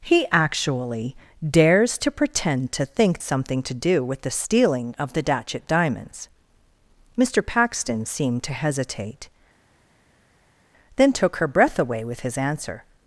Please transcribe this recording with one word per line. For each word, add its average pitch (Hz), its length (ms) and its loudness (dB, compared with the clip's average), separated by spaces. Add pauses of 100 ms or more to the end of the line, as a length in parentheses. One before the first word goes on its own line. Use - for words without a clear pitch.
"He 339 280 4
actually 123 840 -2 (320)
dares 165 520 4
to - 100 -2
pretend 143 640 -2
to 143 160 -4
think 190 360 2
something 131 400 -2
to - 100 -8
do 151 300 2
with 131 200 -6
the 135 80 -4
stealing 135 680 0
of 143 140 -6
the 156 100 -2
Datchet - 460 -4
diamonds." 160 580 -2 (880)
Mister 240 260 2
Paxton 233 640 -2
seemed 123 380 -2
to 143 100 -8
hesitate; 131 760 -4 (1700)
then 269 160 6
took - 240 0
her 165 100 0
breath 190 320 2
away 120 260 -2
with 120 160 -8
his 123 160 -4
answer. 139 480 -4 (220)